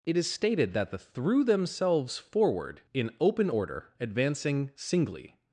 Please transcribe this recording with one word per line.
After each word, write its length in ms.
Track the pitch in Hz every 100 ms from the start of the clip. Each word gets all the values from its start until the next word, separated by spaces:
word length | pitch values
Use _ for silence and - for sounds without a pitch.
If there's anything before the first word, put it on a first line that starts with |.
It 140 | - 170
is 140 | 165
stated 420 | - 214 214 104
that 160 | 98 98
the 80 | 95
threw 460 | - - 143 262
themselves 720 | 247 202 175 - 185 165 123 -
forward 640 | - 208 202 92 71 - _
in 240 | 135 113 -
open 320 | 180 226 190
order, 440 | 113 87 67 - _
advancing 720 | 120 104 139 147 151 139 139 -
singly. 640 | - 180 147 - - _ _